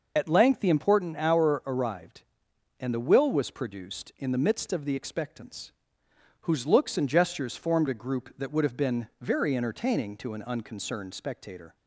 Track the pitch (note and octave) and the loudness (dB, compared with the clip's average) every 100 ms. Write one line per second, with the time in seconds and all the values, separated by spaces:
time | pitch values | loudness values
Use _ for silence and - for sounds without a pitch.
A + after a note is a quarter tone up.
0 | _ D3+ D3 E3+ C4 B3+ F#3+ D#3 - G#3 | _ -4 2 4 6 4 2 4 4 2
1 | F3 D#3 D#3+ E3 D#3 C#3+ C3+ B2+ A#2+ F#2 | 2 -2 2 4 4 2 -2 -2 -2 -4
2 | E2+ - _ _ _ _ _ _ B2+ A#2 | -14 -20 _ _ _ _ _ _ -4 -4
3 | B2 A3 D4 E3 B2+ - A#2 G2 F#2 - | 4 6 6 0 -2 -6 -8 -8 -12 -14
4 | - _ C3+ B2+ D#3+ A3+ - E3+ C#3+ C#3 | -16 _ -2 0 0 0 -4 -6 -4 -6
5 | - - D3+ - - - - _ _ _ | -4 -8 -8 -12 -18 -16 -18 _ _ _
6 | _ _ _ _ - D3+ B2+ G#3+ - - | _ _ _ _ -2 -2 4 4 4 -2
7 | C#3 D3+ F3 - B2+ - E3 E3 C#3+ A2+ | 2 4 2 -2 -6 -4 0 2 2 -2
8 | A#2+ C3 - - C3 D3+ D3 B2 C3+ A#2+ | -4 -4 -6 -10 -4 0 0 0 0 0
9 | A2+ _ B2 D4 F#3 B2+ A#2+ - B3+ G#3 | -4 _ -2 0 0 0 -2 -2 -2 -2
10 | G#2 G#2 B2 G#2+ A2 A#2 A2 G#2 - A2+ | -4 -6 -8 -6 -4 -6 -6 -10 -6 -8
11 | F#2+ - C#3+ B2 - F2+ E2 _ | -8 -8 -10 -10 -12 -14 -16 _